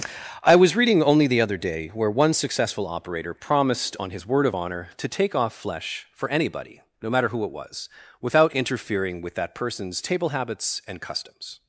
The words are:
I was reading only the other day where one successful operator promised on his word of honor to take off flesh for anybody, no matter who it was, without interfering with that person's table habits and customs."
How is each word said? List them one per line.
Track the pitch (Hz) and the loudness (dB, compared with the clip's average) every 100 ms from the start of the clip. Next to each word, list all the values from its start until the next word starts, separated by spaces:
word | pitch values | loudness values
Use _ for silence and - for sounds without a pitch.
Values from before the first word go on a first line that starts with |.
| - - - - | -12 -12 -14 0
I | - | 6
was | 175 180 | 8 8
reading | 180 240 190 | 6 4 6
only | 147 151 143 | 6 6 6
the | 120 | 4
other | 107 95 | 2 0
day | 95 80 80 | -2 -4 -6
where | 110 107 | -2 0
one | 110 151 | 4 2
successful | 156 147 - 113 - 92 | 2 -2 -2 -2 -2 -4
operator | 85 - 85 85 | -6 -6 -6 -6
promised | 80 - 143 135 120 - - | -10 0 2 2 0 -4 -6
on | 98 | -8
his | 90 92 | -8 -2
word | 139 135 | 0 2
of | |
honor | 98 87 87 87 - | 0 -4 -6 -10 -10
to | 135 | -8
take | - 196 | -2 -2
off | 143 113 - | 0 -2 -4
flesh | 101 80 - - - | -8 -6 -8 -12 -14
for | _ 127 | _ -4
anybody, | 147 135 69 64 - _ _ | -2 -2 -6 -12 -18 _ _
no | 110 | -2
matter | 127 120 | 0 0
who | 117 | -2
it | 101 | -6
was, | 71 67 - - - - _ | -8 -12 -14 -16 -20 -20 _
without | 123 156 160 | 0 4 4
interfering | 135 127 123 - 101 95 87 | 2 -2 -4 -4 -2 -2 -6
with | 87 | -8
that | - 85 | -6 -6
person's | - 123 - 95 90 | -6 -8 -6 -8 -8
table | - 180 170 | -4 -2 -2
habits | 139 120 104 - - - | -4 -6 -6 -6 -8 -10
and | 90 | -14
customs." | - - - _ - - | -10 -10 -12 _ -18 -18